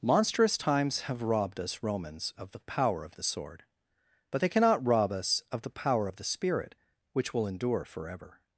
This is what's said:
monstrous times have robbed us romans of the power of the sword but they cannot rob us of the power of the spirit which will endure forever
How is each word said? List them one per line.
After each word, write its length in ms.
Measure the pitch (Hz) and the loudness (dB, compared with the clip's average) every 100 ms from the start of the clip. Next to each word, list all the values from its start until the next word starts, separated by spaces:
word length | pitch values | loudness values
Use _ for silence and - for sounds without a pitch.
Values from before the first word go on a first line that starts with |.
monstrous 540 | 113 165 220 - 220 - | 4 4 4 4 2 2
times 440 | - 143 143 - | 2 2 2 -2
have 200 | - 123 | -4 -4
robbed 380 | 113 110 98 98 | 2 2 0 -4
us 240 | 87 - | -6 -4
romans 500 | 107 101 82 80 - | -2 -2 -4 -6 -8
of 180 | - 98 | -8 -14
the 60 | 110 | -12
power 420 | - - 127 85 | -8 0 0 0
of 100 | 78 | -8
the 80 | - | -4
sword 420 | - - 76 82 _ _ _ _ _ _ _ | -4 -2 -8 -14 _ _ _ _ _ _ _
but 100 | 135 | -2
they 80 | 180 | 2
cannot 340 | - 170 147 | 4 4 4
rob 280 | 123 113 101 | 4 4 4
us 320 | 95 - - _ | 0 0 -2 _
of 100 | 113 | -8
the 80 | 120 | -6
power 380 | - 143 120 | -4 0 2
of 100 | 101 | 0
the 80 | 98 | -4
spirit 500 | - - 185 143 - - _ _ _ | -8 -4 -2 -2 -4 -16 _ _ _
which 220 | 135 - | -2 -2
will 120 | 120 | -2
endure 380 | 104 95 123 110 | -2 -2 -2 -2
forever 560 | 76 - 82 92 - - _ | -4 -10 -10 -10 -14 -20 _